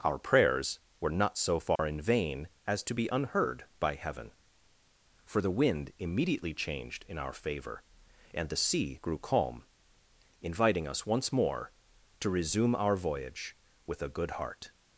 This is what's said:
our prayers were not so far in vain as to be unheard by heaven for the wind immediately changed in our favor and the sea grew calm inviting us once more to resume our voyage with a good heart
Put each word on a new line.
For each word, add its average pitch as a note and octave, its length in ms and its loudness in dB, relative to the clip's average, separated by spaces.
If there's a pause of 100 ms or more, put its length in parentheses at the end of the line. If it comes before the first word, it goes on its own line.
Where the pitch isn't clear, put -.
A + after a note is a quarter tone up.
our D2 140 2
prayers C#2 600 4 (200)
were D#2 120 0
not F#2+ 260 0
so E2+ 220 0
far D#2+ 260 2
in D2+ 160 -4
vain D#2+ 460 0 (180)
as G#2 180 -2
to A#2+ 120 -4
be A#2 160 -2
unheard C3 540 -2 (140)
by D2 140 0
heaven C2 380 -8 (960)
for G#2 180 0
the F#2+ 80 2
wind F2+ 480 2
immediately F#2 560 0
changed B1+ 520 -6
in D#2+ 120 -6
our C#2 140 -4
favor C#2 500 -6 (500)
and E2 160 -4
the - 60 -4
sea E2+ 460 0
grew D#2+ 180 -2
calm C2+ 460 0 (760)
inviting F2 460 2
us - 180 -6
once A#2 280 0
more D#2 400 0 (480)
to G#2+ 80 0
resume F#2 480 2
our G2+ 180 4
voyage C#2+ 600 -4 (300)
with - 140 -4
a D2 80 -2
good E2+ 220 -2
heart - 400 -6 (260)